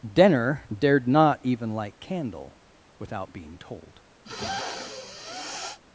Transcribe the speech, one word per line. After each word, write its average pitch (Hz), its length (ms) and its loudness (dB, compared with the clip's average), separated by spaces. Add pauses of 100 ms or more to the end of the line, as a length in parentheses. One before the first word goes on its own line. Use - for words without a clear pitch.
Denner 135 600 4 (100)
dared 139 320 4
not 147 360 6
even 117 320 -2
light 104 240 -8
candle 104 580 -10 (400)
without 98 340 -10
being 85 280 -16
told. - 420 -18 (1900)